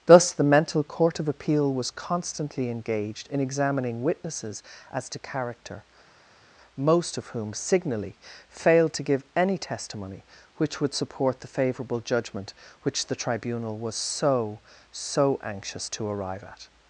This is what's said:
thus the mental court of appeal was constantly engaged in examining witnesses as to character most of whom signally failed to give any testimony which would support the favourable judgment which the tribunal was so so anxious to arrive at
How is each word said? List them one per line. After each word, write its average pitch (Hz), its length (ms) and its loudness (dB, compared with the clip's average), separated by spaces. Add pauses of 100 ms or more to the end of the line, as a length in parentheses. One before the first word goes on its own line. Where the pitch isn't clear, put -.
thus 170 260 10
the 147 100 0
mental 147 400 4
court - 360 0
of 156 80 -2
appeal 147 460 0
was 127 180 -2
constantly 147 800 -6
engaged 110 560 -4
in 143 120 -4
examining 135 600 0
witnesses 135 640 -4 (280)
as 127 180 -6
to - 100 -10
character - 640 -8 (960)
most 156 400 2
of 117 100 -8
whom 107 240 -6
signally 113 640 -2 (320)
failed 165 440 4
to 143 100 -6
give 139 220 2 (100)
any 185 220 2
testimony 101 680 -10 (320)
which - 240 -2
would 143 140 0
support 131 480 -2
the 131 60 -16
favourable 123 520 -2
judgment 113 540 -4 (300)
which - 240 -2
the 135 80 -2
tribunal 117 640 -4
was 110 180 -6
so 120 680 0 (300)
so - 520 0
anxious 104 460 -10
to 110 180 -6
arrive 95 360 -6
at - 260 -20 (200)